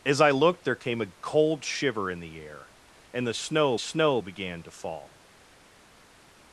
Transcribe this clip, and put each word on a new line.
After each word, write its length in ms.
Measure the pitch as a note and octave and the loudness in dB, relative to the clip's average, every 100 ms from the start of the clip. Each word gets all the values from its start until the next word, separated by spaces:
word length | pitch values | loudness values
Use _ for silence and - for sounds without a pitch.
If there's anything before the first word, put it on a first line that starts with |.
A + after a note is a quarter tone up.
As 140 | C3 C#3+ | 2 6
I 120 | D3+ | 6
looked 320 | C3+ D#3+ F3+ | 8 4 2
there 120 | C#3+ | -4
came 260 | A#2+ B2+ A#2 | -2 -2 -4
a 60 | G2+ - | -4 -8
cold 420 | - D3+ D#3 D#3 | 0 2 2 0
shiver 460 | - - C#3+ A2 F#2+ | -6 -2 -2 -2 -4
in 100 | F2 | -6
the 200 | E2 D#2+ | -10 -14
air, 320 | D2+ D2 - - - - - | -16 -16 -20 -20 -20 -20 -10
and 140 | B2 A#2+ | -4 -4
the 60 | |
snow 440 | A2 - D#3 D3 A2+ | -4 -2 2 2 0
snow 420 | - D#3+ D#3 B2+ | -2 0 2 2
began 440 | G2 F#2 F#2 E2+ | -4 -10 -8 -10
to 80 | D#2+ | -14
fall. 460 | - F2+ D#2 C#2 - - - - - - - - - - - - - - | -12 -10 -10 -14 -20 -20 -20 -20 -20 -20 -20 -20 -20 -20 -20 -20 -20 -20